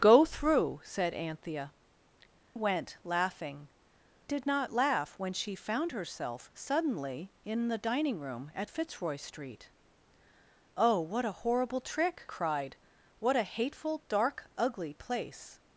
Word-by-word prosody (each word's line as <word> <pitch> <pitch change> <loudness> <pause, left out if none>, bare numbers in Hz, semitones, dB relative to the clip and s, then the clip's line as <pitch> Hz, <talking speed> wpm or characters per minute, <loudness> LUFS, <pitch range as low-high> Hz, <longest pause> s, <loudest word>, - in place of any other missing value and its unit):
"Go 235 +9 +13
through," 310 -1 +3
said 175 -3 0
Anthea. 155 -3 -5 0.8
Went, 205 -7 0
laughing. 170 -5 -1 0.5
Did 285 -3 -3
not 280 -3 +1
laugh 250 - +3
when 190 -1 -3
she 195 +2 -2
found 270 - -1
herself, - - -6
suddenly, 195 - -1
in 230 +3 0
the 230 - +1
dining 240 - +1
room 135 0 -7
at 200 +2 -4
Fitzroy 180 - -3
Street. 135 -5 -11 1.1
"Oh, 225 -2 +6
what 220 +10 -1
a 215 - 0
horrible 250 +1 +2
trick!" 340 +7 0
cried. 150 -5 -2 0.4
"What 255 +4 +4
a 230 - +4
hateful, 290 +9 -3
dark, 225 +6 +1
ugly 205 - 0
place!" 240 +11 -6
215 Hz, 125 wpm, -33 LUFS, 165-255 Hz, 1.1 s, Go